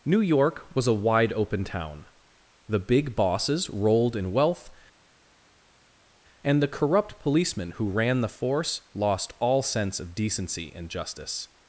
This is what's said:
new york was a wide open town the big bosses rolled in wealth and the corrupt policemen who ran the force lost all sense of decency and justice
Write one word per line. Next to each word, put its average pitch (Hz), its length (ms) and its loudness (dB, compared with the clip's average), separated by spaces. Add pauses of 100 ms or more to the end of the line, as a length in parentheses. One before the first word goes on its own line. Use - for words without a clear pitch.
new 185 180 4
york 156 540 2
was 127 120 2
a 120 60 4
wide 110 400 2
open 104 300 -2
town 78 440 -8 (600)
the 104 120 0
big 123 360 0
bosses 107 540 0
rolled 113 460 2
in 92 160 -4
wealth 147 400 0 (1700)
and 143 180 4
the 143 60 0
corrupt 175 500 0
policemen 143 540 0
who 104 180 -2
ran 120 300 2
the 110 80 0
force 139 540 -4 (120)
lost 101 460 0
all 131 200 2
sense 104 380 -2
of 87 160 -10
decency 92 580 -4
and 85 160 -12
justice - 600 -10 (200)